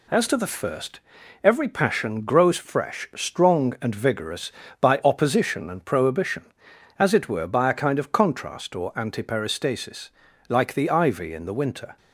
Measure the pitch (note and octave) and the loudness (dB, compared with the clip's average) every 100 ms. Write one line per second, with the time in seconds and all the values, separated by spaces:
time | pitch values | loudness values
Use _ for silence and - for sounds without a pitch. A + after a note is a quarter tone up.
0 | _ G#3+ A3+ C4 G3 - F#2+ D2+ - - | _ -2 0 -2 -2 -4 -6 -6 -12 -16
1 | _ - - - G3+ A#3+ C#4 - C3+ - | _ -20 -20 2 2 4 -4 0 0 0
2 | A2+ A2 G#2+ D#3 F3 E3+ - C3+ - - | -4 -6 2 6 6 2 -2 -4 -4 -10
3 | - - - - F3+ E3+ B2+ - A#2+ G#2 | -14 -10 -8 4 4 6 2 -2 -6 0
4 | C3 G2 D#2+ F2 - - - - C3 C3+ | 0 0 -6 -10 -12 -16 -20 2 2 4
5 | C#3+ - D3+ A3+ - - E2+ F#2 - C3+ | 2 2 2 2 0 -4 -8 -12 -2 2
6 | C3 C3 - - _ _ - - _ - | 2 0 -4 -6 _ _ -20 -20 _ 0
7 | F#3+ G3+ - - E2+ B2 C3 B2 D3 C#3 | 4 4 2 -4 0 0 2 0 0 0
8 | C#3+ - G3+ B2+ D2+ - - F#2+ F2 - | -2 2 2 2 -8 -12 -10 -6 -6 -4
9 | A2 - A2 A2 G#2+ - C#3+ A#2 - - | -6 -6 -4 -4 -4 -2 -4 -4 -10 -14
10 | - _ _ _ _ A#2+ B2+ - C3+ D#3+ | -18 _ _ _ _ 0 0 -2 0 2
11 | E3 F2+ E2 D#2+ F2 A2 C#3+ - - - | 2 0 -8 -8 -8 -4 -4 -6 -16 -18
12 | _ | _